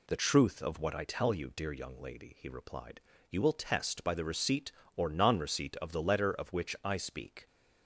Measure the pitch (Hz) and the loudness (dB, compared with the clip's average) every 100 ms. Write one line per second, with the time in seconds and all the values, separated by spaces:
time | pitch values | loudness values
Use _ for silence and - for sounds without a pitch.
0 | - - - 143 117 - - 80 78 - | -2 0 6 8 6 2 -4 -2 -4 -4
1 | - - 120 95 65 - 80 71 65 64 | -6 0 0 0 -4 -4 -6 -6 -10 -10
2 | 65 85 - - 69 64 - 65 60 - | -12 -12 -16 -12 -12 -10 -10 -10 -10 -18
3 | _ - _ 90 143 - - 87 - - | _ -20 _ 2 2 2 -2 -2 0 -2
4 | 87 85 80 80 - 139 - - - - | -2 0 -2 -2 0 0 -2 -18 -12 -2
5 | 85 80 107 104 71 - 69 - 80 82 | -2 6 6 6 0 -4 -4 -6 -4 -2
6 | 82 101 101 - - 90 85 - 98 95 | 2 4 2 0 -2 -4 -4 -6 -4 -4
7 | - - 57 - - _ _ _ | -4 -8 -10 -16 -20 _ _ _